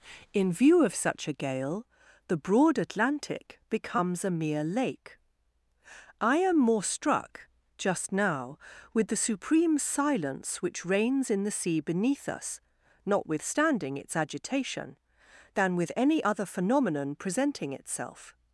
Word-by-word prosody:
In 190 -3 +2
view 290 - +7
of 195 - -2
such - - -1
a 155 - -2
gale 140 - -4 0.4
the 185 - 0
broad 240 - +4
Atlantic 225 - -2
becomes 180 -5 -1
a 195 - 0
mere 155 -3 -2
lake. 190 +12 -4 1.0
I - - +4
am 365 -1 +3
more 230 -7 +4
struck, 280 - -1 0.3
just 190 +1 -2
now, 155 -9 -1 0.4
with 220 -3 +2
the 225 +1 +1
supreme 315 - +3
silence 275 - -1
which 180 -1 -4
reigns 235 +8 +1
in 200 -3 +1
the 210 0 -2
sea 165 -4 0
beneath 200 - -1
us, - - -6 0.4
notwithstanding 195 - 0
its 140 - -8
agitation, 165 - -4 0.6
than 190 -4 +2
with 175 -1 -1
any 290 +7 +3
other 210 0 0
phenomenon 180 - 0
presenting 190 - -2
itself. - - -8
195 Hz, 130 wpm, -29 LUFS, 165-260 Hz, 1.0 s, view